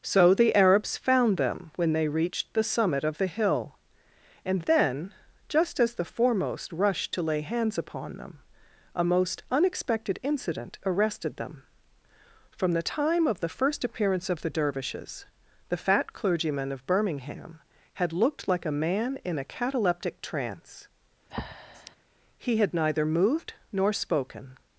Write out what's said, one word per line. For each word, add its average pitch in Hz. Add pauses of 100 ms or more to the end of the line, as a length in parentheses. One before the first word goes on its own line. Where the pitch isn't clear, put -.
So 180
the 233
Arabs 196
found 247
them 131
when 165
they 160
reached 160
the 220
summit 175
of 151
the 190
hill. 170 (680)
And 190
then, 180 (340)
just -
as 233
the -
foremost 196
rushed 185
to 180
lay 156
hands 220
upon 151
them, 62 (540)
a 170
most 180
unexpected 247
incident -
arrested 190
them. 127 (840)
From 180
the 165
time 320
of 226
the 165
first -
appearance 196
of 170
the 160
Dervishes 139 (420)
the 180
fat 202
clergyman 151
of 135
Birmingham 160 (340)
had 170
looked 214
like 180
a 156
man 190
in 170
a 135
cataleptic 202
trance. - (1500)
He 240
had 208
neither 156
moved 185 (180)
nor 196
spoken. 131 (220)